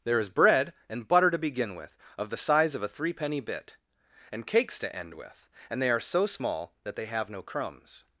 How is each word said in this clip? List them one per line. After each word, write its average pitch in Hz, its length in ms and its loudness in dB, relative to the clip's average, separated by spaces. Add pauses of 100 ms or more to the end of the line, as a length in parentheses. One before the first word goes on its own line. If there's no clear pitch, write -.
There 117 160 2
is 104 100 0
bread 156 440 4 (160)
and 113 180 -6
butter 180 220 6
to 170 80 0
begin 123 380 -2
with, 78 220 -14 (200)
of 107 120 -4
the 110 80 -4
size 151 380 2
of 104 80 -2
a 104 40 -2
threepenny 151 520 -4
bit; 107 380 -8 (540)
and 113 160 -8
cakes - 320 0
to - 160 -8
end 85 180 -10
with, - 360 -16 (200)
and 120 120 -2
they 131 100 2
are 117 80 2
so 180 260 0
small 92 480 -4 (100)
that 104 120 -8
they 110 100 -6
have 110 240 -4
no 101 120 -10
crumbs. 90 640 -10 (140)